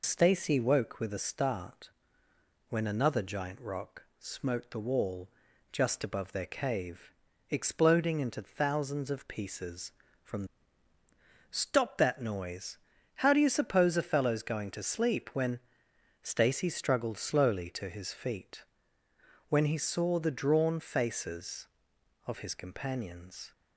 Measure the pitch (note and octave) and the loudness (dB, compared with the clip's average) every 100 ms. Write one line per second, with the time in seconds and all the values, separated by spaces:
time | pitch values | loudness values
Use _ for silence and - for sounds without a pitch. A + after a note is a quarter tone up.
0 | - - F3 F#3+ - C#3 A#2 C#3+ A2+ - | -4 4 4 4 2 2 6 4 2 -4
1 | A2+ G2+ - - C3+ G#2 F#2 - - _ | -4 -2 -6 0 0 0 -6 -14 -20 _
2 | _ _ _ _ _ _ _ A2+ G#2+ G#2 | _ _ _ _ _ _ _ -2 0 2
3 | D3 C3 F#2 G2+ F#2 G2 A#2+ F#2+ G#2 - | 2 2 -2 -6 -6 -8 -6 -6 -8 -16
4 | _ _ - - C3+ A#2+ - A2+ A2 C3 | _ _ -14 -6 -2 -2 -4 -6 0 0
5 | G2 F#2 F#2 _ _ _ _ - B2+ - | 0 -4 -12 _ _ _ _ 0 0 0
6 | G#2+ G2+ F#2 G2 F2 - C3+ A2 F2 E2+ | -4 -4 -4 -6 -6 -4 -2 -2 -4 -10
7 | - _ _ _ _ D3 - - D#3+ E3+ | -18 _ _ _ _ -4 -4 4 6 6
8 | E3 D#3 B2+ - - - C#3+ D3 C3+ C#3+ | 2 -2 -2 -4 -12 -2 0 0 -2 -4
9 | C3 C#3 - - G2+ - F2+ F2 - _ | -4 -6 -6 -6 -6 -6 -8 -8 -14 _
10 | _ _ - G#2 G2 _ _ _ _ _ | _ _ -10 -6 -6 _ _ _ _ _
11 | _ _ _ _ _ - - D4 A#3+ - | _ _ _ _ _ -6 2 2 2 2
12 | C#3 C3 A2+ G2+ F2+ F2+ - - _ _ | 2 2 -4 -2 -4 -8 -12 -16 _ _
13 | _ - C4+ C#4+ D4 - - F#3 F3 E3 | _ 0 4 6 4 2 2 4 4 2
14 | - D3+ B2+ A2+ - A2 G2+ G#2+ G2 - | 2 2 2 0 -2 -4 -4 -6 -6 0
15 | A#3+ E3 - C3+ B2+ B2 _ _ _ _ | 0 0 -4 -2 -2 -4 _ _ _ _
16 | _ _ - - A#2+ - F3+ - - B2+ | _ _ -6 2 2 4 -4 -2 0 2
17 | A2+ G#2 - D3+ C3+ G2 F2 - F#2+ G2+ | 0 -6 0 4 4 2 -6 -8 -8 -8
18 | F#2+ - C3 G2+ - - - _ _ _ | -10 -6 -4 -4 -8 -20 -20 _ _ _
19 | _ _ _ _ _ D3 D3+ D#3 - - | _ _ _ _ _ 4 4 2 -2 0
20 | F3 F3 D#3 B2+ C3+ D#3 D#3+ D#3+ - C#3+ | 2 2 0 0 4 4 4 0 -2 0
21 | A#2+ - E2 E2+ - - - _ _ _ | 0 -2 -6 -8 -10 -14 -16 _ _ _
22 | _ _ - A#2 G2 - F#2 - C3+ C3 | _ _ -10 -8 -8 -10 -10 -8 -4 -4
23 | F#2 F2 F2+ - - _ _ | -6 -10 -14 -16 -18 _ _